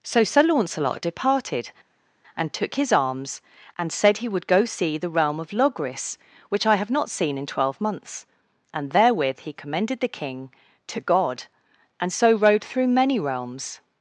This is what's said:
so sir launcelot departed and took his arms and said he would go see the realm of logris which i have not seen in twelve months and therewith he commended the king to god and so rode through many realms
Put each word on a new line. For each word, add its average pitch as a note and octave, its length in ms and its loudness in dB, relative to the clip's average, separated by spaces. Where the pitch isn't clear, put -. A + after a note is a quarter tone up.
so A3+ 200 2
sir C#4+ 180 4
launcelot G3 600 2
departed E3+ 680 -2
and D#3+ 160 -4
took - 220 -4
his C4+ 180 0
arms C3+ 480 0
and E3+ 140 -4
said G#3 260 4
he A#3+ 100 -6
would F#3+ 200 -4
go F#3+ 180 4
see D#3 320 -4
the E3+ 100 -6
realm D#3 320 0
of E3 140 -10
logris G#3 640 -2
which G3+ 160 -2
i A3 100 6
have G3+ 140 -4
not C4 200 0
seen C#3+ 280 -2
in C#3 80 -6
twelve C3+ 340 -2
months - 460 -8
and C#3+ 180 -6
therewith F3+ 480 2
he D3+ 140 -10
commended F#3+ 460 -4
the B3 80 -2
king C3 440 -10
to - 120 -8
god E3+ 460 0
and F3+ 120 -2
so A3+ 220 4
rode G#3 300 4
through B3+ 240 0
many B3+ 320 2
realms B2+ 600 -6